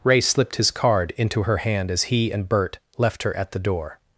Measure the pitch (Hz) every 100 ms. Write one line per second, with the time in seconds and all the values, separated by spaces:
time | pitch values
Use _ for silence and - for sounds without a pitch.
0 | 131 127 - - 127 - 110 - 123 104
1 | 85 - 113 110 101 101 113 101 92 90
2 | - 120 113 104 92 107 92 - _ -
3 | 113 - 107 90 95 101 98 90 76 -
4 | _